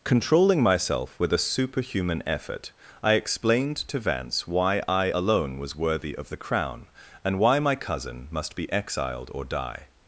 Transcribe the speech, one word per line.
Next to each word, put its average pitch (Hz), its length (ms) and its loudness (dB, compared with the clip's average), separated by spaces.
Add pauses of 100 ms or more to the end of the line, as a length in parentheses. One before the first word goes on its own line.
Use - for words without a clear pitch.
Controlling 160 600 4
myself 85 560 2
with 85 120 2
a 87 60 4
superhuman 98 880 -2
effort, - 460 -6 (320)
I 107 100 4
explained 120 640 0
to - 220 -6
Vance 65 480 -4
why 90 400 2
I 95 240 2
alone 90 500 2
was 71 160 -6
worthy 78 400 -2
of - 140 -10
the 76 80 -8
crown 71 500 -4 (380)
and 95 120 2
why 120 220 4
my 147 160 2
cousin 64 560 -6
must 78 240 -6
be 85 160 -4
exiled 64 600 -4
or 67 100 -6
die. 64 460 -6 (180)